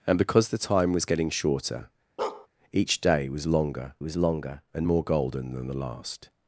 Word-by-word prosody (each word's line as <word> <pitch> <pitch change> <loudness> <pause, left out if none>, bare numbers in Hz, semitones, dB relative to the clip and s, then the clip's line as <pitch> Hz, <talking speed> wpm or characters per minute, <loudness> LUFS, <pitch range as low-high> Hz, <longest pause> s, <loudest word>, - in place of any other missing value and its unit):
And 90 - +5
because 115 +4 +5
the 110 - -1
time 90 -5 +3
was 85 -2 +2
getting 80 -1 +1
shorter, 65 -4 -1 0.8
each - - +2
day 70 -2 +3
was 75 +3 -6
longer 70 -5 0
was 80 +3 -7
longer 75 -5 -1
and 80 +1 -2
more 85 -1 +3
golden 65 -2 -1
than 65 0 -7
the 70 0 -5
last. 65 -2 -8
75 Hz, 175 wpm, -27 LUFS, 65-85 Hz, 0.8 s, And